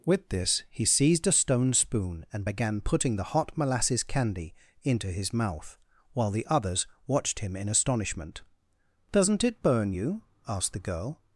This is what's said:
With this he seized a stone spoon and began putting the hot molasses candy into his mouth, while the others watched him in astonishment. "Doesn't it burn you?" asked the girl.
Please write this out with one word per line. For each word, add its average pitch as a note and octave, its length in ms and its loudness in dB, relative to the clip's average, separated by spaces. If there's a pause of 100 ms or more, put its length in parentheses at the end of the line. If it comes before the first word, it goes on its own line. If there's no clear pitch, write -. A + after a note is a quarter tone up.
With - 240 0
this F2 400 0
he - 160 -2
seized E3 420 4
a F#3+ 40 4
stone B2+ 420 4
spoon F2+ 600 0
and G2+ 120 -6
began G#2+ 380 -2
putting C#3+ 340 0
the F#2+ 80 -4
hot - 340 -2
molasses B2+ 460 0
candy F#2+ 500 -2 (280)
into A#2 260 0
his F#2+ 260 -4
mouth, G#2 440 -4 (360)
while A2 180 0
the A2 160 -2
others G2 400 0 (180)
watched - 340 -2
him F#2 160 -6
in G2 120 -6
astonishment. G2+ 760 -2 (680)
"Doesn't G3+ 320 4
it A#3+ 180 -2
burn A2 320 2
you?" B2 320 -4 (240)
asked G#2 260 -4
the A2 60 -8
girl. F#2+ 420 -6 (140)